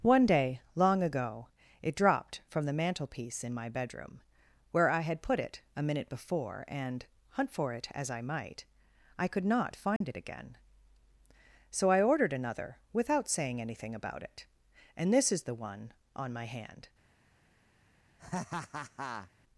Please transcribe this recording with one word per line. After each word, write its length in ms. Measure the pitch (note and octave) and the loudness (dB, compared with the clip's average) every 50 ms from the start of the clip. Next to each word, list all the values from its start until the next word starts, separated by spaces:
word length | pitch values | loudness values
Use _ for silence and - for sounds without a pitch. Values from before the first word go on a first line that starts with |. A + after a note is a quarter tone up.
One 240 | - A3+ B3+ C4 B3+ | 8 8 8 8 8
day, 360 | A3 F3+ C#3+ C3 C3 B2+ B2 _ _ _ | 8 6 6 6 2 -2 -6 _ _ _
long 300 | E3 F3+ F#3+ G3 F#3+ F3+ | 4 4 6 6 4 2
ago, 460 | D#3+ C#3 C3+ B2 A#2 G#2+ A#2 A#2 - _ _ - - - _ - | 2 0 0 -2 -2 -6 -10 -14 -16 _ _ -20 -20 -20 _ -4
it 120 | D#3+ - | -4 0
dropped 460 | - G3+ G3+ D#3 - - - - - _ _ | 4 6 6 6 4 0 -8 -16 -16 _ _
from 160 | - D#3+ D3+ | -2 -2 0
the 80 | C#3+ C#3+ | 0 0
mantelpiece 720 | D#3 E3 F3+ F3+ - D3+ - - - A#2 A#2+ - - - | 0 0 0 0 -2 -6 -6 -6 -8 -8 -8 -8 -8 -6
in 100 | A#2+ A#2+ | -6 -6
my 160 | A#2 A2+ A#2 | -6 -6 -4
bedroom, 520 | A#2 B2+ B2+ A#2+ - - - - - C3+ - _ _ _ _ _ _ _ _ _ | -4 -4 -4 -4 -6 -12 -14 -14 -18 -20 -20 _ _ _ _ _ _ _ _ _
where 180 | - E3 E3+ C#3 | 2 4 4 6
I 120 | D#3 E3 | 4 2
had 200 | D#3+ D#3+ D#3+ D#3+ | 0 -2 -2 -4
put 180 | - - C4 F#3+ | 0 0 0 0
it 220 | A#2+ - - - _ _ _ | 0 -4 -8 -16 _ _ _
a 80 | C#3+ D3 | -2 0
minute 260 | D3 D3 D3 - _ | 0 0 -2 -4 _
before 560 | C3 B2+ - - F3+ E3 B2+ G2+ F#2 - - | -10 -12 -4 -4 -2 -2 -2 -4 -8 -10 -10
and, 380 | - - C#3+ C3+ B2+ B2+ B2+ - _ _ _ _ _ | -8 -6 -6 -4 -4 -6 -8 -10 _ _ _ _ _
hunt 220 | - - - - | -2 -2 -2 -2
for 200 | - - D#3 B2+ | 0 -2 -2 -2
it 160 | A#2+ A#2 - - - | -2 -6 -8 -8 -8
as 160 | C#3 C#3+ C#3 | -6 -6 -4
I 140 | B2 A#2 A#2 | -6 -6 -4
might, 420 | C3 D#3 D3+ G#2+ E2 - - - _ _ _ _ _ _ _ _ _ _ - | -4 -6 -6 -6 -8 -14 -16 -18 _ _ _ _ _ _ _ _ _ _ -4
I 80 | F3+ | -4
could 180 | F#3 - G3+ F#3 | -2 0 0 2
not 300 | G3+ A3+ B3 F3 - - | 2 2 2 2 -2 -6
find 340 | - - G3 G#3 - F#3 C3+ | -4 -2 -2 -2 0 -2 -4
it 80 | - | -6
again. 400 | - - - - - - C3 A#2+ - - _ - - - _ _ _ _ _ _ _ _ _ - _ _ - - - _ _ | -8 -10 -10 -12 -10 -12 -14 -16 -20 -20 _ -20 -20 -20 _ _ _ _ _ _ _ _ _ -20 _ _ -20 -20 -20 _ _
So 220 | - - F#3+ F#3 | -2 2 4 6
I 100 | F#3 F#3+ | 6 6
ordered 320 | G3+ A#3 D4+ D#4 B3+ D#3+ C#3+ | 6 6 6 4 4 2 2
another, 460 | B2+ B2+ A#2+ A2 - F2+ - - _ _ _ | -2 -2 -4 -4 -6 -8 -10 -10 _ _ _
without 380 | - A3+ A#3+ - D4+ D4 - - | -2 -2 2 2 2 0 2 0
saying 320 | - - D3+ B2+ B2 A#2+ | -2 0 0 -2 -2 -4
anything 320 | A2+ A2+ A2+ - - A2 A2+ | -4 -6 -6 -8 -8 -8 -8
about 300 | G#2+ G#2 G2+ - - - | -6 -8 -8 -8 -8 -12
it... 240 | - _ - - _ _ _ _ _ _ - - - _ | -12 _ -18 -20 _ _ _ _ _ _ -20 -20 -18 _
and 160 | - E3 F#3 A3 | -2 2 4 4
this 180 | C#4 C4+ - | 6 4 4
is 120 | G#3 D#3+ - | 0 0 -2
the 100 | - A#2+ | -6 -8
one, 400 | A2+ A2+ G#2 G2 G#2 G#2+ A2+ - _ _ _ _ | -6 -8 -10 -10 -10 -14 -16 -18 _ _ _ _
on 180 | - C3+ B2+ A#2+ | -8 -8 -6 -6
my 120 | A#2+ A#2 | -8 -8
hand..." 440 | A2 B2 A#2 G#2+ - - - - - _ _ _ _ _ _ _ _ _ _ _ _ _ _ _ _ _ _ _ _ _ _ _ _ _ _ - - E3+ F#3 G#3+ - - E3 - - - D3 C#3+ - _ - C#3 C3 A#2 G#2+ F#2+ F2+ _ _ _ _ _ | -8 -10 -10 -12 -12 -16 -18 -20 -20 _ _ _ _ _ _ _ _ _ _ _ _ _ _ _ _ _ _ _ _ _ _ _ _ _ _ -12 -8 -8 -8 -6 -6 -8 -8 -8 -8 -10 -10 -10 -10 _ -10 -8 -8 -8 -8 -10 -14 _ _ _ _ _